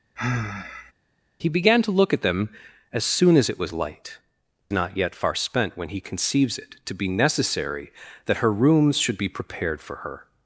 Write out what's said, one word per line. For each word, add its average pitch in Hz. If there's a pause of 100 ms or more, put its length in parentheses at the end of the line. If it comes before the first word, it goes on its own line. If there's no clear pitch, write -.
(1400)
He 165
began 185
to 214
look 190
at -
them 95 (420)
as 113
soon 175
as 127
it -
was 85
light. 80 (520)
Not 92
yet 90
far 80
spent -
when 85
he 98
conceives -
it -
to 101
be 95
necessary 90 (360)
that 104
her 110
rooms 147
should 104
be 98
prepared -
for - (100)
her. 69 (180)